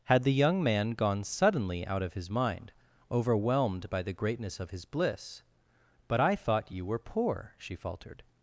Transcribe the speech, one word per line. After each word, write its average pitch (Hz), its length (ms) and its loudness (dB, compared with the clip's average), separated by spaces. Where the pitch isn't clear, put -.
Had 127 180 6
the 135 100 4
young 156 300 4
man 110 280 2
gone 101 320 0
suddenly 107 640 2
out 98 160 -2
of 92 120 -4
his 87 160 -6
mind, 113 420 -2
overwhelmed 117 800 2
by 92 140 -2
the 95 100 -4
greatness 107 460 -4
of 90 120 -6
his 90 140 -10
bliss? - 580 -4
'But 117 140 2
I 180 140 4
thought 110 360 0
you 92 140 -6
were 110 140 -2
poor,' 214 580 -4
she - 180 -10
faltered. - 480 -10